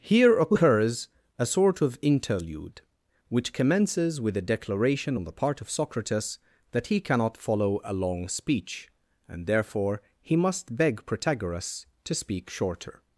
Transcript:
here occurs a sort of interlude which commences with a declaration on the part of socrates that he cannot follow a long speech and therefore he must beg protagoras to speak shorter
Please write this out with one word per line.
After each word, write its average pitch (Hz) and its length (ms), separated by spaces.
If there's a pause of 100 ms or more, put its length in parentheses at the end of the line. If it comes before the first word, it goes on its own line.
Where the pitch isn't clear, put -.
here 240 360
occurs 120 680 (280)
a 123 80
sort 190 340
of 131 220
interlude 87 800 (480)
which 123 240
commences 165 680
with 110 160
a 101 60
declaration 113 760
on 95 120
the 82 80
part 139 280
of - 80
socrates - 720 (320)
that - 160
he 208 140
cannot 117 360
follow 104 460
a 107 100
long 90 360
speech - 600 (380)
and 85 180
therefore 104 560 (220)
he 160 140
must 175 400
beg 143 280
protagoras 104 800 (200)
to 170 100
speak - 340
shorter - 540 (160)